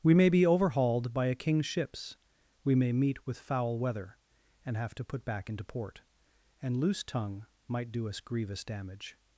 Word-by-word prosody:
We 160 0 +9
may 185 +2 +9
be 180 0 +7
overhauled 135 -10 +4
by 130 0 +1
a 125 - +1
king's 155 +3 +1
ships; - - -4 0.5
we 135 - +4
may 130 -1 +4
meet 135 +3 +1
with 125 -2 -5
foul 120 -3 -1
weather, 115 -6 -4 0.5
and 125 - -4
have 110 -1 -5
to 130 - -7
put 130 0 -8
back 110 -2 -6
into 110 0 -7
port; - - -9 0.6
and 125 -2 -2
loose 180 +9 +1
tongue 105 -3 -5 0.2
might 120 -1 -4
do 115 -1 -3
us 100 - -7
grievous 110 -5 -5
damage. 100 -3 -10
120 Hz, 185 wpm, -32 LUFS, 110-135 Hz, 0.6 s, We